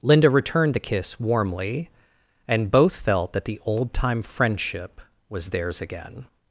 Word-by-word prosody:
Linda 155 +1 +8
returned 145 +2 +2
the 120 - -1
kiss 100 -7 -1
warmly, 110 - -2 0.6
and 110 -3 0
both 155 +8 +6
felt 95 -4 -1
that 100 - -3
the 110 -1 -7
old 115 +3 -2
time 120 -3 -2
friendship 105 -6 -2 0.3
was 85 - -5
theirs 85 -1 -4
again. - - -12
115 Hz, 150 wpm, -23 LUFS, 100-135 Hz, 0.6 s, Linda